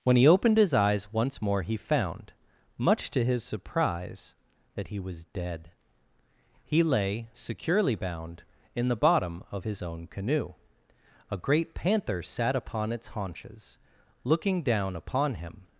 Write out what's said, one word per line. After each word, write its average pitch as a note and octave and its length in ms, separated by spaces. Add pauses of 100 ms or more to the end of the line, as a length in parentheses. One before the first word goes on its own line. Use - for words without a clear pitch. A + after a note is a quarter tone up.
When B2+ 120
he B2 120
opened G3+ 300
his G3 160
eyes G#2 400
once A#2 280
more G2+ 200
he G2+ 160
found, G2+ 560 (440)
much D#3+ 340
to B2 120
his B2 200
surprise, G2 880 (420)
that G2+ 140
he G#2 100
was F2+ 260
dead. F2 460 (920)
He D#3+ 180
lay, A2+ 500
securely D#3+ 640
bound, E2+ 480 (320)
in B2 140
the B2 60
bottom G#2 560
of F#2+ 140
his G#2 200
own E2+ 240
canoe. G2+ 480 (760)
A G2 80
great D#3 360
panther D#3+ 480
sat B2 340
upon A2 360
its A#2 160
haunches, A2 680 (460)
looking F3 380
down G2+ 340
upon C3 400
him. F2 300 (140)